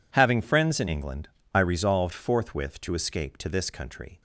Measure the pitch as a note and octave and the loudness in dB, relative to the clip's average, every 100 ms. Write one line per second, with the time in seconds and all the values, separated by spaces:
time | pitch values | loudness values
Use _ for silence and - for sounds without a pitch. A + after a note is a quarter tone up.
0 | _ - B2+ A#2+ - D3+ D#3+ D3+ F#2+ D2+ | _ 4 4 4 2 2 2 0 -2 -2
1 | C#2+ C2+ D#2+ _ _ G2 F2+ E2+ G2+ F#2+ | -4 -8 -10 _ _ 2 2 2 2 2
2 | F2+ - - A#2+ G#2+ D2 C#2 - - E2+ | 0 -4 0 0 0 -6 -6 -8 -6 -4
3 | - F2+ C#2 - F2 F#2 - - C2+ - | -4 -4 -6 -6 -4 -4 -4 -8 -12 -12
4 | - E2+ | -16 -16